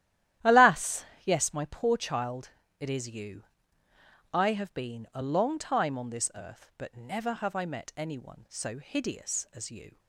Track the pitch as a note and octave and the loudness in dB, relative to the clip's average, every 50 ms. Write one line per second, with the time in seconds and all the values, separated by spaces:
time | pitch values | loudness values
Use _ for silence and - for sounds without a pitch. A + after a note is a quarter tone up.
0 | _ _ _ _ _ _ _ _ - A3+ A#3 B3 C4 A3+ D#3 - - - - - | _ _ _ _ _ _ _ _ 6 8 12 12 12 10 8 4 -4 -6 -6 -8
1 | - - - - - F#3+ F3 C#3+ - - - D3+ D3+ - - - - A#3 A#3 A#3 | -10 -14 -20 -6 0 2 2 2 2 -2 -2 -4 -6 -6 -6 -2 2 2 2 2
2 | - - D3+ A#2+ B2 B2 B2 B2+ B2+ - _ _ _ _ _ _ C#3+ C3+ C3+ C3 | 0 -2 -2 -2 -2 -4 -6 -10 -12 -16 _ _ _ _ _ _ -6 -4 -4 -4
3 | A#2+ A#2+ A2+ A2 G#2 G#2 F#2+ G2 - _ _ _ _ _ _ _ _ _ _ _ | -4 -6 -10 -10 -10 -10 -12 -14 -18 _ _ _ _ _ _ _ _ _ _ _
4 | - - - _ _ _ - F3 F#3+ G#3+ A3 G3+ G3+ F#3 _ C#3 B2+ A#2+ A#2 A#2 | -20 -20 -20 _ _ _ 0 2 2 2 0 -2 -6 -6 _ -8 -6 -6 -8 -10
5 | A2 - _ C3+ C3 C3+ D3 F3+ A3 C4+ D#4+ D4+ - - C#4 A#3 F3+ D3 C3+ B2 | -12 -10 _ -6 -4 0 2 2 2 2 0 -6 -4 0 2 2 2 2 0 -4
6 | B2 A#2+ A#2 A#2+ - - - G#2 G2+ F#2 G2 - - _ _ - C3 - _ B2 | -6 -6 -4 -4 -4 -4 -6 -10 -14 -14 -16 -18 -20 _ _ -12 -12 -12 _ -16
7 | A#2 B2 F3+ A3 A3 A#3 A3+ - G#3+ G3 F#3+ F#3+ F3+ E3+ D3 A2+ - - _ - | -10 -8 -8 -4 -4 -4 -4 -2 -4 -4 -2 -4 -4 -4 -6 -8 -10 -12 _ -8
8 | D#3 D#3+ D3+ B2 - - - - - _ - - - A#2+ A2 C#3 - - - C#4+ | -6 -6 -6 -10 -10 -14 -20 -20 -20 _ -10 -8 -8 -6 -8 -8 -12 -6 -6 -4
9 | B3 F#3+ - - - - - - - _ - B2+ - - A#2+ F#2+ - - - _ | -4 -4 -8 -8 -8 -6 -6 -6 -6 _ -12 -14 -12 -12 -12 -14 -16 -16 -20 _
10 | _ | _